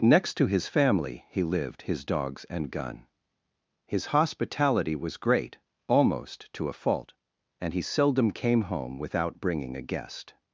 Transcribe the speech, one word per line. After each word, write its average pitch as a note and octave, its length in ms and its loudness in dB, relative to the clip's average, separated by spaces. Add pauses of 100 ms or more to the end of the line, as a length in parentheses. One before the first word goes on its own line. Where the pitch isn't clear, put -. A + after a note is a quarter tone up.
Next D3 340 6
to C3 100 4
his F#2 200 2
family F2+ 600 0
he F#2+ 140 0
lived E2 400 -2
his D2 200 -4
dogs C#2 460 -2
and D#2 220 -4
gun. A#1 340 -8 (800)
His - 220 -4
hospitality C#3 880 0
was E2 220 -6
great, A2+ 400 0 (300)
almost A#2 680 2
to D2 160 -4
a - 40 -8
fault, D2+ 380 -2 (480)
and F2+ 140 -4
he F2+ 80 0
seldom C3 500 2
came A#2+ 300 2
home C2+ 360 -4
without E2 440 -4
bringing C#2+ 340 -2
a C2+ 60 -6
guest. - 520 -8 (200)